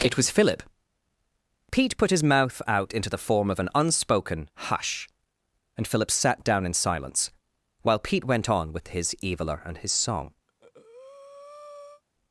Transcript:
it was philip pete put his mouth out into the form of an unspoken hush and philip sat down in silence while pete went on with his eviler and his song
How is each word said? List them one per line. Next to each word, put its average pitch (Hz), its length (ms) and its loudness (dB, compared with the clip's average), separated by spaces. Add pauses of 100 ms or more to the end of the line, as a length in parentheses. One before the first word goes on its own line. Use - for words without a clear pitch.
it - 140 2
was - 140 2
philip 151 320 4 (1080)
pete 262 240 2
put 202 140 2
his 170 140 4
mouth 135 440 4
out 101 240 0
into 104 180 -4
the 95 100 -4
form 104 320 2
of 92 80 0
an 92 160 -2
unspoken 107 800 0
hush - 520 -6 (680)
and 110 100 -4
philip 110 220 0
sat - 340 0
down 98 220 2
in 87 80 -2
silence 76 560 -2 (540)
while 110 160 2
pete - 260 -2
went 120 240 0
on 82 240 0
with 82 140 -8
his 87 340 -4
eviler 82 420 -4
and 85 140 -12
his - 140 -6
song 76 420 -2 (2000)